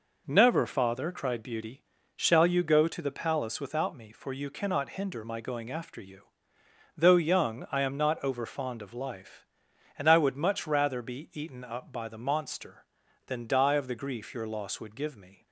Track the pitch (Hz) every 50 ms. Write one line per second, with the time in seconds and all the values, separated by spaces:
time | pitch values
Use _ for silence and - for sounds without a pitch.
0 | _ _ _ _ _ 143 139 165 - - 190 156 120 - - 139 123 117 120 123
1 | 139 175 180 - - 131 123 113 110 127 113 110 107 110 131 - _ _ _ _
2 | _ _ _ - - - 175 160 165 180 175 175 175 143 156 151 156 165 - -
3 | 143 143 135 - - 165 160 156 120 110 - - 143 - - 151 175 196 180 127
4 | 110 104 107 - - 139 131 135 143 143 - - 202 196 185 147 139 127 - -
5 | 202 196 151 117 107 117 113 113 113 - 123 117 113 113 135 165 160 - - 123
6 | 98 98 95 95 - _ _ _ _ _ _ _ _ _ _ _ _ _ _ -
7 | 156 180 180 175 160 151 180 185 151 117 110 123 170 - - 139 139 135 139 139
8 | 151 151 143 135 - 139 127 120 117 - - - 131 127 123 117 104 95 113 123
9 | 135 135 107 95 98 - - - _ _ _ _ _ _ _ _ _ _ _ -
10 | 143 156 165 170 151 135 123 135 151 185 196 - - 160 151 143 143 143 131 123
11 | 117 123 123 127 - _ - 151 151 160 135 123 127 117 113 127 - - 123 123
12 | 113 110 110 110 120 135 147 156 147 - - - - 92 - - _ _ _ _
13 | _ _ _ _ _ - 131 120 120 117 135 131 135 143 147 147 135 127 123 -
14 | 135 139 127 113 101 - - 120 113 110 107 107 101 95 - - 117 107 107 117
15 | 147 151 135 104 92 92 98 _ _ _